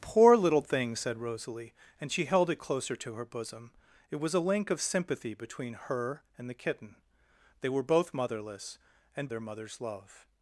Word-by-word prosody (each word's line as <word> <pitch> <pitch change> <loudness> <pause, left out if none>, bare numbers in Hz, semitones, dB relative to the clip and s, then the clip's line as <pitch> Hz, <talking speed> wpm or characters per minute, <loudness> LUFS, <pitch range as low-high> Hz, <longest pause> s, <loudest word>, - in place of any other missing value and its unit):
'Poor 230 +2 +10
little 165 - +5
thing!' 125 -5 -1
said 115 +1 -3
Rosalie; 115 0 -8 0.3
and 145 -3 -7
she 175 - +1
held 180 -2 +4
it 165 - 0
closer 130 -2 -3
to 120 - -9
her 120 +2 -8
bosom; 115 0 -10 0.4
it - - -5
was 160 +3 -2
a 185 - +5
link 195 +3 +1
of 170 -4 0
sympathy 170 - -1
between 120 +1 -9
her 120 +6 -5
and 120 0 -10
the 125 - -9
kitten; 110 -2 -5 0.7
they 130 - -1
were 135 +1 0
both 165 +5 +3
motherless, 110 -6 -6 0.4
and 140 0 -5
their 115 -3 -7
mother's 110 +1 -10
love. 100 -4 -10
125 Hz, 185 wpm, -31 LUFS, 115-160 Hz, 0.7 s, Poor